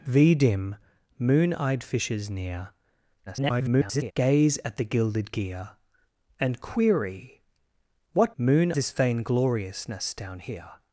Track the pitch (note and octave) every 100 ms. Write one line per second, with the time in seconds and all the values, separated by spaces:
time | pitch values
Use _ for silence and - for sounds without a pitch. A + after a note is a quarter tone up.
0 | - C3 D#3+ D#3 C3 G2 G2 G2+ _ _
1 | _ _ B2 C#3+ F3 E3+ C#3 C3 - A#2+
2 | - A2 G#2 G2 F#2 F2 F#2 _ _ _
3 | _ _ G2 F#2 C#3 B2 B2+ B2+ C#3+ C#3
4 | A#2 - B2+ D3 D3+ C3+ - - A2+ A#2+
5 | A2+ G#2+ G#2 - F#2+ F2+ F#2+ - _ _
6 | _ _ _ _ C3 B2 - A#3 A3+ F3
7 | G2 F#2+ A#2 _ _ _ _ _ _ _
8 | _ F3+ A3+ - B2 D3 F3 D3 B2+ -
9 | B2+ A#2 A2 B2 C3 A#2 F#2+ - - G2
10 | - - G2 F#2 A2 F#2 E2 - _